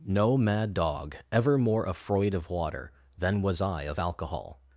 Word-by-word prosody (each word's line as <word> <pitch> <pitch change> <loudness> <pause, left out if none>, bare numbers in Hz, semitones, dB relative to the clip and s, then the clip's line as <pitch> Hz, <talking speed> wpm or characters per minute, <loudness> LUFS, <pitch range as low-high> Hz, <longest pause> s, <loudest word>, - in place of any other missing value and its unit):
No 105 +5 +4
mad 105 -4 +2
dog 75 -3 -2 0.2
ever 135 +5 +4
more 110 -2 +2
afraid 100 +3 0
of 85 -3 -4
water 85 -3 -4 0.3
than 95 +3 +1
was 95 -2 +1
I 95 -6 -1
of 75 0 -5
alcohol. 85 -5 -5
95 Hz, 165 wpm, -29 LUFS, 85-105 Hz, 0.3 s, No